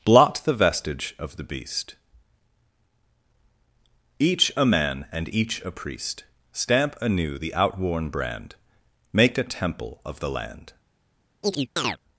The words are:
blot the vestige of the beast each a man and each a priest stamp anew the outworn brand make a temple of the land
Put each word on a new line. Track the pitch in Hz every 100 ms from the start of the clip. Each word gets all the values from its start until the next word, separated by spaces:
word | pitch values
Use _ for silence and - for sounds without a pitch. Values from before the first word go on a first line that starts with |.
blot | 107 117 147 -
the | -
vestige | 117 90 - 78 69 - -
of | 73
the | -
beast | 71 69 - - - - _ _ _ _ _ _ _ _ _ _ _ _ _ _ _ _ _ _ _ _ _ _
each | 160 175 - -
a |
man | 131 87 73 67 69
and | 82 82
each | 110 113 -
a | 92
priest | - 71 62 - - - _ _
stamp | - - 123 143 -
anew | 120 92 78 69
the | 80
outworn | 85 98 92 92 82 78
brand | 71 64 55 - - _ _ _ _ _
make | 101 123 131
a |
temple | 120 - 90 - 57 -
of | - 76
the | 73
land | 65 53 - - _ _ _ _ _ _ _ 202 190 127 165 123 85 _